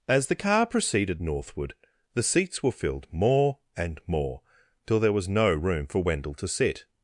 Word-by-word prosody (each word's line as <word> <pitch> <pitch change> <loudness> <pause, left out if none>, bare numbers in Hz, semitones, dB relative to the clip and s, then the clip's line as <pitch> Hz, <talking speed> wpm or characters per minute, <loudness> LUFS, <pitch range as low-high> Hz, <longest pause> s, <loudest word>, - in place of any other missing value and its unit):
As 135 +2 +3
the 180 - +1
car 210 +4 +4
proceeded 105 - 0
northward, 70 -2 -6 0.4
the 120 - +1
seats 175 +8 +2
were 130 -3 +2
filled 70 -7 -5
more 135 +10 +3 0.2
and 85 -3 -5
more, 70 -6 -3 0.4
till 110 -1 +2
there 110 -2 +4
was 100 -2 -1
no 110 +2 +4
room 80 -2 -1
for 95 +5 -1
Wendell 75 -5 -2
to 80 - -6
sit. - - 0
100 Hz, 180 wpm, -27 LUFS, -, 0.4 s, car